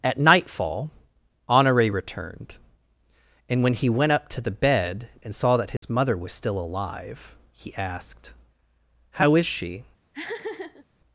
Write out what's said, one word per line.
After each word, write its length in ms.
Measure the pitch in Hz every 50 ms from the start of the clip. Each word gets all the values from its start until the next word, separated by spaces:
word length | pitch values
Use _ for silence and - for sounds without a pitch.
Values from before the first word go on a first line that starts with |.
| -
At 160 | 127 - 139
nightfall 720 | 143 160 175 180 - - - - 95 78 78 98 147 156 - - _ _ _ _ _ _ _ _ _
Honore 440 | - 120 131 139 135 127 123 113 110
returned, 680 | 101 95 - - - - 82 82 - - - - - - - _ _ _ _ _ _ _ _ _ _ _ _ _ _ _ _ _
and 140 | 127 127 123
when 100 | 127 123
he 160 | - - 123
went 240 | 110 120 147 151 147
up 160 | - - -
to 120 | - -
the 100 | 117 113
bed 580 | 101 - - 139 139 110 90 87 95 104 120 - - - -
and 120 | 110 107
saw 220 | - - 123 123
that 140 | 120 101 -
his 180 | - - - -
mother 260 | 113 123 135 131 107
was 160 | 87 87 90
still 260 | - - - 117 101
alive 800 | 95 85 82 87 95 101 87 - - 90 90 - - - - - - _ _
he 240 | _ - - - -
asked: 580 | - 98 92 90 85 - - - - - - - - _ _ _ _ _ _ _ _ _ _ _ _ _ _
"How 240 | - - 147 147 151
is 100 | 165 165
she?" 420 | - - - - 87 90 101 131 - _ _ _ _ _ 277 330 - 427 - - 427 359 - 370 320 _ 359 277 _ _ _ _ _